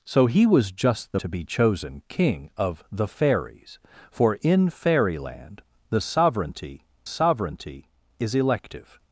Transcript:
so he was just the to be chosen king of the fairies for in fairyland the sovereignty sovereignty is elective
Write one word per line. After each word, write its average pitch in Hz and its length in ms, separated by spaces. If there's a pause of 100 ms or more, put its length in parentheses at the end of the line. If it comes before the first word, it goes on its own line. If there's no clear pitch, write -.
so 131 200
he 151 200
was 139 260
just - 420
the 98 100
to 92 120
be 85 160
chosen 85 640
king 98 480
of 90 340
the 107 160
fairies 85 720 (320)
for 110 300
in 185 280
fairyland 90 920 (300)
the 110 100
sovereignty 87 840 (200)
sovereignty 85 840 (280)
is 110 160
elective - 640 (140)